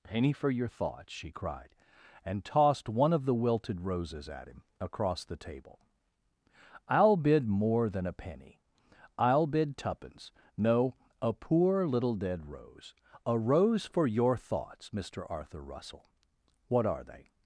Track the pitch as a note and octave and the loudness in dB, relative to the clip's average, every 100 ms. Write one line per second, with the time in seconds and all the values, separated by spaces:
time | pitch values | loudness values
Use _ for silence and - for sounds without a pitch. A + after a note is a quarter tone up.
0 | - A2 C3+ C#3+ C#3+ B2 A#2+ - E2 A#1+ | -6 0 0 0 -2 -2 -4 -4 -6 -6
1 | - - E2 - E2+ C2+ C2+ _ _ _ | -16 -14 -14 -10 -10 -10 -16 _ _ _
2 | - - - G2 - D3 D3 C#3 - A2 | -20 -14 -8 -8 -2 4 4 2 -4 0
3 | D3 E3+ C3 A#2+ A#2+ A2+ - F2+ F#2 F2+ | 2 2 2 0 2 0 -2 -6 -2 -4
4 | E2 D#2 C#2 C#2 B1+ B1+ _ _ F#2 - | -4 -10 -12 -14 -14 -20 _ _ -10 -2
5 | G2+ F2+ - E2 - C#2+ - - _ _ | -2 -2 -8 -12 -12 -14 -16 -20 _ _
6 | _ _ _ _ _ _ - - - C3+ | _ _ _ _ _ _ -20 -20 0 4
7 | G#3+ G3 D3 D3+ A#2 G2 G#2+ A#2 A2+ F#2 | 6 6 4 4 4 2 2 2 0 -2
8 | F2+ - E2+ C#2 C2+ _ _ _ _ - | -4 -6 -14 -14 -18 _ _ _ _ -20
9 | - - A#2+ C#3 D#3+ D#3 D#3 C3+ G#2+ - | -18 0 4 4 2 0 0 -2 -6 -6
10 | C2 - - _ _ - A2 A#2+ C3 - | -12 -18 -20 _ _ 0 2 4 2 -2
11 | _ _ A#2 A2 - E3 F3+ G3 F3 B2 | _ _ -4 -4 2 4 4 2 2 0
12 | B2 G#2+ F#2+ F2+ D2 C2+ A#1+ - - _ | 0 0 -2 -4 -8 -14 -16 -20 -20 _
13 | _ - - A#2 A2+ D3 G#3+ A3 - F3+ | _ -8 -2 0 4 4 4 2 -2 0
14 | C#3+ G#2+ A#2+ B2+ - G2 - - - G#2 | 0 2 2 0 -2 -6 -6 -16 -10 -8
15 | F2 - F2+ D#2+ D2+ D#2 C#2 C2+ - - | -8 -10 -8 -8 -8 -14 -12 -14 -14 -20
16 | _ _ _ _ _ _ _ A#2+ G#2+ D2 | _ _ _ _ _ _ _ 0 0 -4
17 | - D2+ _ _ | -8 -20 _ _